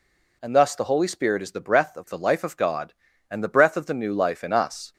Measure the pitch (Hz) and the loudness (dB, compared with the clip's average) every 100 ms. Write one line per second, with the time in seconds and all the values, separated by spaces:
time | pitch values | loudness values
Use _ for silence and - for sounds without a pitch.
0 | _ _ _ _ 120 131 143 - 117 143 | _ _ _ _ 0 2 2 0 -2 0
1 | 180 - 117 101 95 98 92 117 160 - | -2 -2 -2 0 -4 -12 2 2 2 -10
2 | - 90 95 160 165 - 90 76 78 _ | -14 -4 -2 -2 -4 -4 -4 -4 -10 _
3 | _ _ _ 104 107 135 156 170 156 135 | _ _ _ -8 0 4 4 2 -6 -4
4 | 107 101 87 85 87 113 85 - - | -2 0 0 -2 -2 0 0 -8 -16